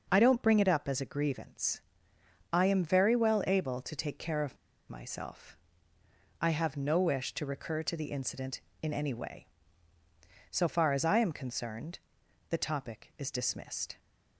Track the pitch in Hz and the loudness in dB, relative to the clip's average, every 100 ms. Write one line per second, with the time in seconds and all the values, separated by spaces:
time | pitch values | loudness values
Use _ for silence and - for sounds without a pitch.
0 | - 190 240 254 220 214 190 156 - 135 | 2 6 6 6 4 4 4 2 0 -4
1 | 131 143 147 131 - - - - _ _ | -2 -2 0 -2 -8 -6 -6 -6 _ _
2 | _ _ _ _ _ 175 190 196 170 185 | _ _ _ _ _ 2 4 4 4 4
3 | 202 240 220 220 - 190 139 123 - 147 | 6 4 4 2 2 2 2 -4 -6 -6
4 | 151 - - 151 143 - _ _ - 120 | -6 -6 -4 -2 -2 -6 _ _ -14 -12
5 | 117 - 76 - - - _ _ _ _ | -10 -8 -8 -10 -20 -20 _ _ _ _
6 | _ _ _ _ 165 156 160 143 139 165 | _ _ _ _ -2 0 -2 -2 0 2
7 | 185 139 - - 139 139 - 160 156 156 | 2 0 -4 -6 -6 -6 -4 -4 -4 -6
8 | 156 139 131 - 131 - _ _ 156 117 | -4 -4 -6 -6 -8 -8 _ _ -4 -2
9 | 147 117 - - - _ _ _ _ _ | -2 -4 -8 -10 -20 _ _ _ _ _
10 | _ _ - - - - 170 - 156 139 | _ _ -20 -20 -12 -2 0 2 2 2
11 | 160 214 208 - 131 - 117 110 151 175 | 2 2 0 -2 -6 -6 -6 -6 -10 -12
12 | _ _ _ _ _ 165 - 147 123 110 | _ _ _ _ _ -4 -2 -4 -4 -12
13 | - - 135 123 - 107 - - - - | -16 -10 -6 -4 -4 -6 -10 -10 -10 -12
14 | _ _ _ | _ _ _